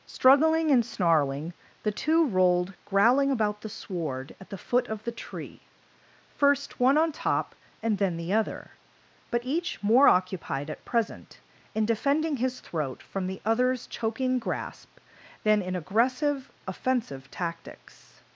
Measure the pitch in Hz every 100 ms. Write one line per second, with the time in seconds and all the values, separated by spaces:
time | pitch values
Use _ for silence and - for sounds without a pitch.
0 | - - 254 269 320 320 320 254 226 -
1 | 175 160 139 139 160 - - _ 214 208
2 | - 330 302 185 185 180 180 - - 196
3 | 214 269 277 247 208 208 214 - - 180
4 | 160 131 135 - 185 190 - 240 240 214
5 | - 233 - 175 127 - _ _ _ _
6 | _ _ _ _ 285 269 - - 247 294
7 | 330 - 170 147 - - _ _ 226 202
8 | 196 170 170 214 185 82 - - _ _
9 | _ _ _ 240 247 320 349 - 202 240
10 | 277 185 - 180 - 139 147 147 - 240
11 | 214 101 80 - _ _ _ 220 214 220
12 | 277 302 320 262 254 254 - 165 139 -
13 | - 196 185 185 220 226 254 254 - -
14 | 226 220 254 254 190 127 85 - - -
15 | _ - - - 214 214 180 180 151 208
16 | 254 - 294 277 262 _ - - 262 254
17 | - 135 - - 170 - - - - -
18 | - - _